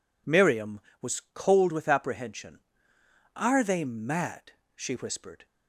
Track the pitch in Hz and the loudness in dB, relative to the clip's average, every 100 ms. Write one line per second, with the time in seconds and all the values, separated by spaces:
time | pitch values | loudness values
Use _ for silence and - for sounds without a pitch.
0 | _ _ - 165 190 113 107 104 _ _ | _ _ 2 4 4 2 -4 -12 _ _
1 | 123 - _ - - 190 185 156 151 139 | -8 -8 _ -4 4 4 4 0 2 2
2 | 139 107 120 - 92 71 _ _ _ _ | 0 -8 -10 -12 -18 -20 _ _ _ _
3 | _ _ _ - 220 269 202 180 139 113 | _ _ _ -4 2 2 2 0 -2 -6
4 | 113 165 139 80 - _ _ _ - 123 | -4 -2 -4 -8 -20 _ _ _ -8 -6
5 | 107 - 95 80 - _ | -6 -10 -12 -20 -20 _